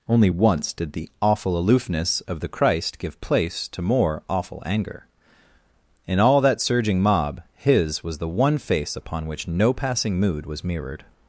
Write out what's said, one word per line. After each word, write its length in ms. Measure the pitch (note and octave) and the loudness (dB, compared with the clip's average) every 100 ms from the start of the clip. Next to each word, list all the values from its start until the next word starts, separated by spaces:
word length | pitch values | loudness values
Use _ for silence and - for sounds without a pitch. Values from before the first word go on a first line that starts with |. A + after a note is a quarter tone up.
| - | 2
Only 220 | A#2 G2+ | 4 4
once 460 | E2+ G#2+ E2 - | 6 4 4 -2
did 200 | - E2 | -6 -6
the 160 | D#2+ - _ | -6 -10 _
awful 360 | G#2 G#2+ F#2+ F2 | 0 2 0 0
aloofness 640 | F#2 B2 - D#2+ F#2 - | 4 2 2 -4 -2 -4
of 180 | - E2+ | -6 -8
the 80 | F2+ | -8
Christ 500 | - C#3 E2+ - - | 0 2 2 -4 -8
give 220 | E2+ - | -10 -10
place 480 | - C3+ E2 - - | -2 0 0 -4 -10
to 140 | - | -4
more 420 | F2+ B2+ F2 D#2 - | 0 2 2 -2 -4
awful 340 | F#2 - - - | -4 -4 -10 -4
anger. 420 | G#2+ G2 - _ _ _ _ _ _ _ _ _ _ - | -2 -4 -10 _ _ _ _ _ _ _ _ _ _ -2
In 100 | F#2 | 2
all 220 | A#2 C#3 | 4 4
that 200 | C3+ A#2 | 4 2
surging 420 | - B2 A2 F#2 | 0 0 2 2
mob 400 | G#2 F#2+ D2 C#2 - | 4 2 0 -6 -16
His 480 | _ C#3 B2 D#2 D2+ | _ 2 2 2 -4
was 160 | E2+ D#2 | -8 -6
the 100 | E2 | -4
one 300 | F#2 C#3 D3+ | 0 0 0
face 380 | - F2 D2 - | 0 -2 -2 -10
upon 300 | - E2 D#2+ | -8 -6 -6
which 200 | D#2+ - | -8 -4
no 260 | E2+ A2 | 2 2
passing 440 | C3 C3+ A#2 A2 F#2 | 2 -4 -4 -2 0
mood 280 | G2+ D2+ C#2+ | 0 -2 -6
was 180 | D2+ | -8
mirrored. 400 | F2+ E2+ C2+ C#2+ - _ | -6 -6 -6 -12 -16 _